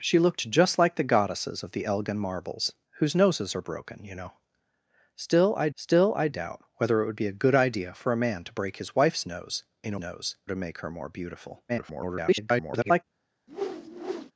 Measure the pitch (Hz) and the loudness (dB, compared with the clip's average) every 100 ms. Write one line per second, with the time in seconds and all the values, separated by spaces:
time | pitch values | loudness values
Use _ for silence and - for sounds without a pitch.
0 | - 170 175 - 113 120 180 - 170 - | 4 4 4 2 0 4 4 4 2 2
1 | 131 117 98 87 - - - 107 107 101 | 4 4 4 -4 -6 -8 -6 -4 -2 -2
2 | 104 104 98 90 - - - _ _ - | -2 -2 -2 -4 -6 -6 -6 _ _ -2
3 | 151 175 196 - 98 90 85 80 - - | 0 4 4 4 -4 -6 -6 -8 -10 -14
4 | 101 92 90 _ _ _ _ _ _ _ | -12 -12 -12 _ _ _ _ _ _ _
5 | _ - - 170 190 - 151 - - 170 | _ -16 2 4 4 2 -2 -4 4 6
6 | 196 143 151 90 85 - _ _ 113 110 | 6 2 -2 -2 -8 -10 _ _ 2 2
7 | 107 107 104 98 135 135 127 110 90 87 | 0 -2 -4 2 4 6 4 0 -6 -6
8 | 127 117 120 92 - - 98 - 98 - | -2 0 -2 -4 -8 -6 -6 -6 -4 4
9 | 151 - - 87 82 - _ _ 113 101 | 4 2 -8 -10 -8 -12 _ _ -8 -6
10 | 90 87 - - - 95 87 - 82 82 | -8 -8 -10 -10 -8 -4 -4 -6 -10 -8
11 | 73 90 87 82 - - - 120 - 73 | -10 -8 -10 -10 -16 -18 -4 -4 -4 -6
12 | 90 90 82 185 107 120 160 - - 175 | -4 -2 0 0 2 0 0 -4 2 2
13 | _ _ _ _ _ 320 392 339 320 339 | _ _ _ _ _ -8 -6 -8 -14 -12
14 | 349 - 262 | -8 -8 -10